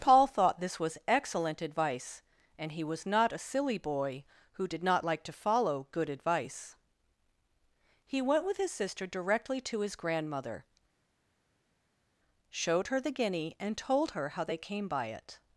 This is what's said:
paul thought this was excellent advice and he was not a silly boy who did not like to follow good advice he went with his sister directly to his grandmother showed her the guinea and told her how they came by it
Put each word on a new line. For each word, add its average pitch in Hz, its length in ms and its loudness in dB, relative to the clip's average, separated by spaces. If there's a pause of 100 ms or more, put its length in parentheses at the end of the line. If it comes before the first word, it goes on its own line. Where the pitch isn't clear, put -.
paul 262 240 10
thought 196 340 4
this 180 200 -4
was 160 180 -2 (100)
excellent 170 540 0
advice 151 600 -2 (340)
and 147 140 -6
he 160 120 -6
was 160 220 -6
not 220 260 4
a - 160 -8
silly 269 300 0
boy 139 460 -2 (300)
who 190 140 -4
did 165 160 -6
not 185 220 4
like 165 220 -2
to 160 80 -12
follow 190 580 0
good 160 180 -2
advice 143 680 -4 (1300)
he 269 160 -2
went 294 240 2
with 392 120 -2
his 381 120 0
sister 190 380 -6
directly 208 540 -2
to - 180 -6
his 208 160 -4
grandmother 151 680 -4 (1800)
showed 175 400 0
her 262 120 0
the 277 120 -4
guinea 185 480 -2
and 208 160 -4
told 285 360 0
her 147 180 -4
how - 140 -6
they 160 140 -4
came 202 300 -8
by 135 200 -2
it - 300 -14 (180)